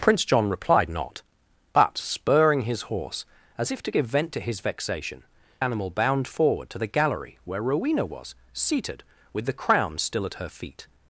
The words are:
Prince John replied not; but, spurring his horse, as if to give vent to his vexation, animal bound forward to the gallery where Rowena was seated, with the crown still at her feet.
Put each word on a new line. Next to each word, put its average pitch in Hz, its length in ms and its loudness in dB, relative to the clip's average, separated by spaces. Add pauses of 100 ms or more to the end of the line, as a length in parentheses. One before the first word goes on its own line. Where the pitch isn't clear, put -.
Prince - 240 4
John 113 240 4
replied 98 400 2
not; 80 320 -6 (520)
but, - 220 6
spurring 147 680 2
his 113 200 -4
horse, 82 400 -6 (340)
as 120 120 -2
if 269 140 -6
to 214 80 -4
give 156 160 2
vent 147 260 -2
to 120 80 -4
his 107 220 -4
vexation, 85 640 -4 (360)
animal 110 320 -2
bound 127 380 0
forward 110 400 0
to - 100 -12
the 107 80 -2
gallery 113 560 -2
where 95 180 -6
Rowena 180 440 0
was 69 300 -10 (180)
seated, - 500 -4 (300)
with 110 120 -4
the 131 80 -2
crown 101 460 2
still 104 260 -4
at 90 100 -8
her 87 140 -8
feet. - 380 -12 (240)